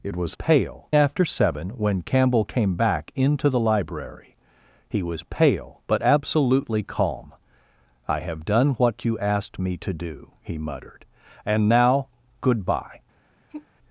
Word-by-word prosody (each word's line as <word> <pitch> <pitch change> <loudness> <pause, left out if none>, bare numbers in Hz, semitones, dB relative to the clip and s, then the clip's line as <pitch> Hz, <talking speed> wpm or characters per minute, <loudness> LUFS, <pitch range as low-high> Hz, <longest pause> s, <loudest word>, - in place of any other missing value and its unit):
It 100 - -6
was 85 -2 -4
pale 155 -4 0
after 145 +4 +4
seven 90 - 0
when 105 -5 -1
Campbell 125 +3 +3
came 100 -8 -1
back 110 +3 0
into 145 +2 +2
the 125 -2 +1
library. 110 -7 -3 0.5
He 105 - -2
was 85 -1 -5
pale, - - 0
but - - +1
absolutely 135 -6 +2
calm. - - -3 0.7
"I - - 0
have 80 -2 -8
done 120 +7 +3
what 120 -3 0
you 115 -2 0
asked 100 -1 -2
me 90 -1 -3
to 95 - -5
do," 80 -2 -10
he 80 - -7
muttered. 75 -2 -10 0.4
"And 105 0 +2
now, 125 +4 +4 0.3
good 115 -8 +1
bye. - - -3
110 Hz, 140 wpm, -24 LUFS, 90-130 Hz, 0.7 s, after